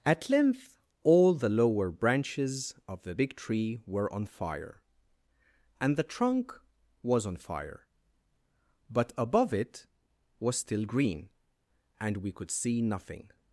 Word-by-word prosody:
At 160 - +3
length 265 -3 +3 0.2
all 180 +3 +8
the 145 - 0
lower 105 -4 +3
branches 135 - 0
of 95 -2 -12
the 90 - -8
big 135 +7 -1
tree 110 +1 -3
were 100 +1 -3
on 105 +1 -4
fire, - - -8 1.0
and 145 +3 +2
the 160 - +1
trunk 250 +1 0 0.5
was 120 -3 +2
on 90 -3 -6
fire, - - -10 1.0
but 120 0 0
above 175 - +3
it - - -4 0.5
was 125 +2 0
still 110 -4 -1
green, 110 - -1 0.7
and 105 -2 -3
we 100 +1 -5
could - - -12
see 120 -1 0
nothing. 105 -5 -5
120 Hz, 135 wpm, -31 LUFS, 105-145 Hz, 1.0 s, all